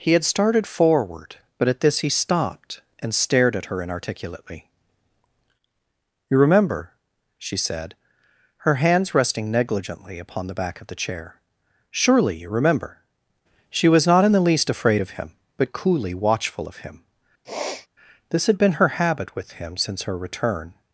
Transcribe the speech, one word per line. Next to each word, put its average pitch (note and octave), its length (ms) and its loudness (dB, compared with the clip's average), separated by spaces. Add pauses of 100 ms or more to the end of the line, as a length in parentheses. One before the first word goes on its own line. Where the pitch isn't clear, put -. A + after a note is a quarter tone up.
He E3 120 2
had E3 120 2
started A3 400 0
forward, A#2 720 0 (220)
but B2 120 2
at B2 120 -2
this D3 200 2
he D3 100 -4
stopped - 720 -4 (160)
and A2+ 160 -6
stared B2 420 2
at F2+ 140 -6
her F#2 100 -4
inarticulately. F2 880 -10 (1600)
"You C3+ 80 2
remember?" C#3+ 540 4 (480)
she - 180 -8
said, E2 380 -8 (640)
her D3+ 160 2
hands F3 400 2
resting A#2 360 0
negligently F#2+ 680 -4
upon F#2 300 -8
the F#2 60 -8
back F2+ 280 -6
of - 60 -18
the - 120 -12
chair. E2 400 -10 (500)
"Surely F#3 460 2
you F2 140 -14
remember?" B2+ 540 0 (680)
She - 180 2
was D#3+ 180 6
not F3+ 160 6
in G#3 100 4
the F#3 140 4
least E3 220 2
afraid G#2+ 340 2
of F#2 100 -4
him, - 260 -12 (220)
but - 200 -2
coolly C#3 340 0
watchful G2+ 540 -2
of E2 120 -16
him. - 260 -16 (1200)
This - 180 -2
had G#3+ 100 2
been F#3+ 220 2
her E3+ 240 4
habit D#3+ 320 -4
with - 240 -12
him E2 160 -10
since - 280 -6
her F#2+ 140 -4
return. F2 580 -4 (180)